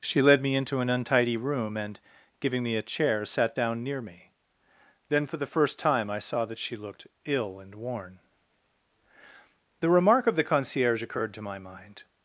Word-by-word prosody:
She 150 -7 +2
led 140 0 +8
me 135 0 0
into 135 0 -1
an 125 0 0
untidy 125 -1 +2
room, 115 -4 -3
and, 105 -1 -6 0.4
giving 125 -3 -1
me 115 -1 -1
a 110 - 0
chair, 110 -5 0
sat 115 +2 0
down 115 -2 -2
near 135 +1 -4
me. 90 -5 -16 0.8
Then, 145 0 +2
for 165 +3 -7
the 140 -2 -4
first 150 -1 +1
time, 125 -10 +1
I 105 - -3
saw 115 +2 -1
that 115 0 -11
she 120 - -4
looked 105 -1 -13 0.2
ill 115 -10 -2
and 95 +1 -18
worn. 105 -5 -9 1.6
The 165 - +2
remark 210 +8 +6
of 230 - +3
the 160 - +3
concierge 130 -6 +1
occurred 110 -2 -5
to 110 - -11
my 100 -1 -8
mind. 95 +2 -17
120 Hz, 185 wpm, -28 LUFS, 105-140 Hz, 1.6 s, led